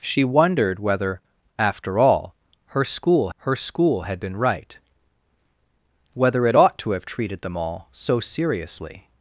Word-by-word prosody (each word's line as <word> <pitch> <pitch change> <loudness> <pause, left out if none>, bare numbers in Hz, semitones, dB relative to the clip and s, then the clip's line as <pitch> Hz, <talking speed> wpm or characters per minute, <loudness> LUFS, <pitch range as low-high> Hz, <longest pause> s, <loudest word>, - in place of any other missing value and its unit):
She 140 - +1
wondered 140 - +3
whether, 100 -2 -2 0.4
after - - -1
all, - - +4 0.3
her 135 - 0
school 175 +5 +1
her 135 0 -2
school 170 - 0
had 95 0 -7
been 95 0 -8
right. 125 +4 -2 1.4
Whether 125 -1 +3
it 115 - +2
ought - - +7
to 110 - -4
have 95 -2 -4
treated 100 -7 -6
them 90 -2 -8
all 85 +3 -7
so 125 -4 0
seriously. 155 +8 -4
115 Hz, 145 wpm, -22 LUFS, 95-135 Hz, 1.4 s, ought